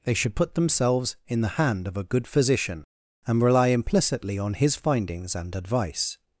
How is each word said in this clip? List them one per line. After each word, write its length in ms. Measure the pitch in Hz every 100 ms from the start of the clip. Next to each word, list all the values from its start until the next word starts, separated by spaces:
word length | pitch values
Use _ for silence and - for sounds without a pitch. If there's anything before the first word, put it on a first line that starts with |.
They 100 | -
should 220 | 117 120
put 200 | - 175
themselves 600 | - 170 - 123 127 127 - _
in 140 | 117
the 140 | 110 -
hand 280 | 151 101 92
of 100 | 95
a 60 |
good 240 | 92 127 120
physician 560 | 147 131 131 - 80 - _ _ _ -
and 140 | 117
rely 260 | 123 127 127
implicitly 720 | 123 - 202 - 127 98 98
on 160 | 101
his 200 | 98 143
findings 600 | - 156 127 90 85 90
and 200 | 90 85
advice. 640 | 92 90 123 90 - - - _ _